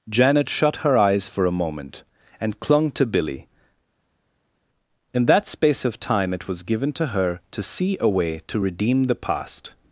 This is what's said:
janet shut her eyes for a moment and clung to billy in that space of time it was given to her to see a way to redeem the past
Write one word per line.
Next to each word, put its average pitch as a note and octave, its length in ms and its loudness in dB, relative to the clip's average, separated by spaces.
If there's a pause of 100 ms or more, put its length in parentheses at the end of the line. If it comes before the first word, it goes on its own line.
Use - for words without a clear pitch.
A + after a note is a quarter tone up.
janet C3 400 4
shut - 280 0
her C3+ 200 2
eyes G2+ 300 2
for F#2+ 180 -2
a F2+ 60 2
moment D#2 520 -6 (360)
and A2 200 -6
clung D3+ 320 2
to - 140 0
billy D#2+ 420 -4 (1600)
in B2 140 2
that E3+ 220 4
space - 360 2
of A#2 160 -2
time F#2+ 340 0
it - 140 -8
was F2+ 140 -4
given A2+ 320 -2
to D#3+ 140 -2
her F#2 320 -2 (120)
to G#2 100 -4
see G2 380 0
a A2+ 80 2
way E2+ 400 0
to A2 120 -2
redeem G#2 460 0
the B2 100 0
past - 600 -6 (160)